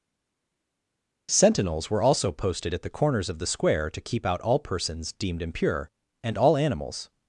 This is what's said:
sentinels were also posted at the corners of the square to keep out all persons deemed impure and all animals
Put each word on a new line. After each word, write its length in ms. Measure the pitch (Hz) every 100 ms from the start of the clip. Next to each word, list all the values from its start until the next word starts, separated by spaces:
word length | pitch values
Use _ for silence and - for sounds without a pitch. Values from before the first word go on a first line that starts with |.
| _ _ _ _ _ _ _ _ _ _ _ _ -
sentinels 600 | - 208 214 95 80 -
were 100 | 107
also 300 | 120 151 101
posted 420 | - 98 85 87
at 80 | 85
the 80 | 90
corners 400 | - 147 120 90
of 80 | 80
the 80 | 87
square 420 | - 185 87 78
to 120 | -
keep 260 | - 117 95
out 140 | 90
all 180 | 113 143
persons 540 | - 90 - 80 80
deemed 320 | - 95 82
impure 440 | 85 - 175 78 73 _ _ _
and 120 | 113 95
all 200 | 135 143
animals 540 | 151 85 64 - - _